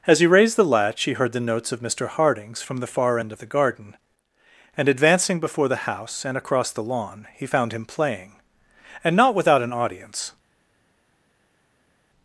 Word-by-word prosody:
As 160 -2 +7
he 170 - +7
raised 210 +6 +6
the 220 - +6
latch 110 - +1
he - - -1
heard 130 -3 -1
the 125 - -4
notes 115 0 -3
of 125 -2 -7
Mister 115 - -4
Harding's 115 -8 -1
from 130 -2 -8
the 125 -2 -8
far 125 -1 +1
end 110 -2 -6
of 110 - -15
the - - -16
garden, 120 -7 -2 0.8
and, 145 -1 -1
advancing 165 +6 +4
before 155 -3 -1
the 130 - -4
house 110 +5 -6
and 135 -1 -5
across 130 -2 -2
the 110 - -7
lawn, 110 -4 -7
he 135 - -10
found 120 -3 -1
him 115 -1 -9
playing; 110 - -5 0.7
and 165 +1 +2
not 250 +2 +6
without 150 -7 +4
an 120 - -5
audience. 115 -6 -6
125 Hz, 180 wpm, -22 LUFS, 115-150 Hz, 0.8 s, As